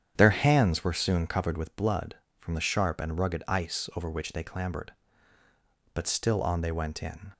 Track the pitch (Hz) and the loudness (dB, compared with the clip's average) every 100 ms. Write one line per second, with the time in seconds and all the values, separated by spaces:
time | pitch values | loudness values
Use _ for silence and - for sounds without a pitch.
0 | _ - 107 - 143 147 101 80 90 82 | _ 6 6 8 4 6 6 2 -2 -2
1 | - 90 82 92 85 82 80 - 107 101 | 2 2 2 -2 -2 -4 -6 -2 0 0
2 | - - _ _ - 80 - - 92 80 | -4 -14 _ _ -6 -4 -2 0 0 -2
3 | 80 82 92 85 - 95 85 - - - | -4 0 0 -2 -2 -2 -2 -6 -6 -6
4 | 85 80 - 82 80 92 90 85 - - | -4 -6 -4 -6 -6 -6 -4 -4 -8 -18
5 | _ _ _ _ _ _ _ _ _ 85 | _ _ _ _ _ _ _ _ _ -6
6 | - - - 104 - 85 82 82 78 - | -2 0 0 2 2 0 0 -2 -4 -6
7 | 82 - - | -8 -10 -16